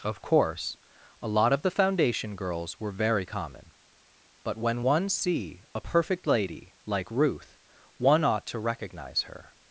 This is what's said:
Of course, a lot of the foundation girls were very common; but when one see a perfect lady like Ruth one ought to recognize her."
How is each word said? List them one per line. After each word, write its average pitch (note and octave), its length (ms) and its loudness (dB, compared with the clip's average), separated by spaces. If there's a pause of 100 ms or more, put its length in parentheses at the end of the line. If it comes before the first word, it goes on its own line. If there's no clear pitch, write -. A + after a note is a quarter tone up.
Of G#2+ 180 -6
course, - 560 2 (440)
a A#2 60 -6
lot G#2+ 260 4
of C#3+ 80 0
the F3+ 100 0
foundation D#3+ 640 0
girls E2+ 440 -4
were G#2+ 120 -4
very G#2 340 0
common; F2 480 -8 (720)
but A2 140 -4
when A#2+ 260 0
one D3+ 260 2
see D3 540 -2 (120)
a A2+ 60 -4
perfect E3+ 480 0
lady G#2 480 0 (100)
like G2 260 -2
Ruth A#2 460 0 (400)
one D3 260 4
ought A2+ 240 0
to A#2 120 -6
recognize G2 640 -4
her." - 320 -14 (160)